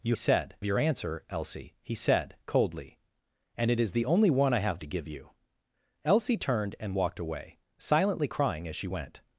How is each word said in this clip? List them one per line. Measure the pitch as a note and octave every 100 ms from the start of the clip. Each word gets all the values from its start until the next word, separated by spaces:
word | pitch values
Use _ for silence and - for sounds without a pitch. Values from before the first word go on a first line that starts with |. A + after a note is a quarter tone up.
"You | A#2
said | A2+ - G#2+ D2 -
your | G2+ G2+
answer, | D#3 C#3+ E2 E2 -
Elsie," | F2+ D#2+ - C2 _
he | -
said | A#2 - G#2+ C#2+ - -
coldly; | C3 G2+ E2 C2+ _ _ _ _ _ _ -
"and | A#2
it | A#2
is | A2+
the | A2+ A#2
only | F3+ G#3+
one | C3 C#3
I | A#2+
have | G2+ F2+
to | D2+
give | F2 D2
you." | C#2+ - _ _ _ _ _ _ _ D3
Elsie | G#3+ - A3+
turned | - A#2 G2+ -
and | G#2 F#2+
walked | F2+ -
away, | E2 D2+ - - _ _
silently | - D3+ G3+ - D3
crying | - C#3 D#2+ E2+
as | D#2
she | F#2+
went. | F2+ C#2 - _